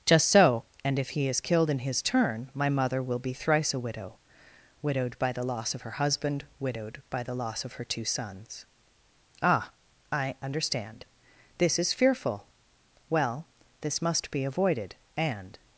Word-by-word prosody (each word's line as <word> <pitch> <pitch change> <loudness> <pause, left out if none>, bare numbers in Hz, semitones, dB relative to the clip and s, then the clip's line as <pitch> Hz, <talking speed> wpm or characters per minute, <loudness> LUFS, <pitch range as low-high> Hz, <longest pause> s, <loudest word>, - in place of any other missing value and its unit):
"Just 160 -1 +8
so, 165 - +8 0.2
and 135 0 0
if 135 -2 -2
he 140 -3 0
is 130 -1 +2
killed 165 -2 +3
in 140 -2 +1
his 130 -1 -1
turn, 135 - +1
my 140 +1 0
mother 130 -2 +1
will 125 -1 -2
be 130 0 -4
thrice 155 +2 +2
a 135 - -2
widow; 120 -2 -8 0.6
widowed 130 -5 -2
by 130 -1 +1
the 125 0 -4
loss 125 0 -2
of 125 - -11
her 115 - -10
husband, 145 +1 0
widowed 115 -1 -6
by 130 -1 -3
the 125 0 -7
loss 115 -1 -4
of 130 - -9
her 120 - -9
two 115 -1 -4
sons." 105 -2 -4 0.8
"Ah! - - +4 0.4
I 135 -3 -1
understand. 135 -5 -3 0.5
This 175 -1 +3
is 175 0 +3
fearful!" 255 - +2 0.6
"Well, 150 -1 0 0.3
this 150 +1 -1
must 170 -1 0
be 140 -2 -2
avoided, 170 +5 0 0.2
and 125 -13 -3
135 Hz, 165 wpm, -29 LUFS, 125-150 Hz, 0.8 s, Just